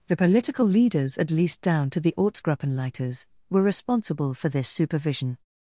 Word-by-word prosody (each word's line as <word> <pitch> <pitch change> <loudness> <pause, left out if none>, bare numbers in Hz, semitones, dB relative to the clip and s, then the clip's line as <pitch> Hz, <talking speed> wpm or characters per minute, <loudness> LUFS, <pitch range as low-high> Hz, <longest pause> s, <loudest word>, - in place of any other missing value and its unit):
The 175 - 0
Political 235 - +3
Leaders, 195 - +3
at 165 -1 -1
least 165 0 +1
down 155 -7 +1
to 175 - -1
the 165 +1 +1
Ortsgruppenleiters, 130 - -2 0.2
were 195 0 +3
responsible 195 - 0
for 160 +5 -3
this 135 -4 -1
supervision. 145 -6 -1
160 Hz, 150 wpm, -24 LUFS, 135-190 Hz, 0.2 s, Political